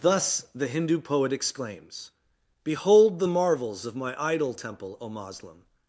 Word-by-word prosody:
Thus 185 +2 +2
the 140 +3 -3
Hindu 160 +4 -1
poet 140 -2 -1
exclaims: 130 -6 -6 0.5
Behold 195 +5 +5
the 190 - +1
marvels 160 - -1
of 120 +2 -10
my 130 -1 -6
idol 150 -4 -2
temple, 110 -5 -13
O 115 - -11
Moslem! 100 -4 -15
140 Hz, 145 wpm, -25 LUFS, 120-170 Hz, 0.5 s, Behold